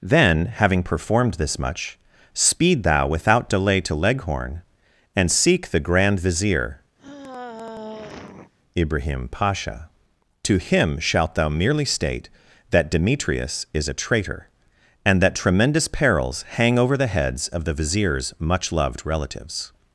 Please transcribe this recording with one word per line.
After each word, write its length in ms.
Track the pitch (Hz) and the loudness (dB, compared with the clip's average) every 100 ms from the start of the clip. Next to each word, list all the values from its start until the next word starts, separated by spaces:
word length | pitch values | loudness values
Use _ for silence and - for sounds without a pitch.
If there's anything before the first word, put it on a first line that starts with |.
Then, 460 | 95 151 113 80 85 | 4 4 6 4 0
having 340 | - 104 92 | 2 2 4
performed 540 | 87 82 - 110 123 | 0 -4 0 2 2
this 240 | 82 76 - | 0 -4 -2
much, 400 | 65 - - - _ _ _ | -6 -6 -12 -14 _ _ _
speed 500 | - - - 175 156 | 0 0 4 2 4
thou 240 | 85 73 69 | 2 2 2
without 420 | 80 - 117 - | 0 4 2 2
delay 320 | 98 98 95 | 0 2 0
to 140 | - | 0
Leghorn, 680 | 76 95 131 110 67 62 80 _ _ _ _ _ | 0 0 0 -4 -6 -6 -12 _ _ _ _ _
and 160 | - 87 | 0 2
seek 380 | - 170 180 - | 4 4 2 0
the 100 | 85 | -4
grand 400 | 76 90 101 98 | 2 2 2 2
vizier, 600 | 92 85 104 80 58 67 _ _ - 285 277 254 247 226 226 220 220 220 214 - - - - _ _ - | 0 0 0 0 -2 -10 _ _ -20 -18 -16 -14 -14 -14 -14 -12 -14 -14 -14 -16 -16 -18 -20 _ _ -2
Ibrahim 500 | 78 76 76 65 62 | 0 -2 -4 -6 -8
Pasha. 600 | - 101 95 - 53 80 _ _ _ _ _ | -2 -2 -2 -8 -12 -18 _ _ _ _ _
To 140 | - 95 | 0 0
him 420 | - 185 98 71 | 2 2 2 0
shalt 340 | - 90 82 | -2 0 0
thou 160 | - 78 | 0 -2
merely 360 | 76 101 151 139 | 0 0 0 -2
state 440 | - 76 62 - _ _ _ _ | -4 -4 -6 -10 _ _ _ _
that 220 | 87 76 | 2 2
Demetrius 720 | 85 92 139 - 65 62 - - | 2 2 0 -2 -2 -4 -8 -6
is 140 | 76 71 | -4 -4
a 60 | |
traitor, 560 | 69 - 117 - - - _ _ _ _ _ | -6 -2 -2 -2 -10 -14 _ _ _ _ _
and 180 | 101 95 | 2 4
that 120 | 90 | 4
tremendous 540 | - 104 92 123 156 - | 4 2 4 4 2 -2
perils 560 | - 139 82 64 - - | 0 2 2 0 -6 -8
hang 280 | - 117 123 | 0 2 4
over 180 | 123 135 | 2 2
the 120 | 131 | 0
heads 400 | 92 67 64 - | 0 0 -2 -6
of 160 | 87 | -4
the 100 | 80 | -4
vizier's 600 | 73 76 98 98 67 67 - | -2 -2 0 0 -2 -4 -4
much 340 | 80 92 - | -2 0 0
loved 320 | 82 69 60 76 | -2 -2 -4 -4
relatives. 680 | 78 69 - - - - _ _ | -4 -4 -10 -12 -12 -12 _ _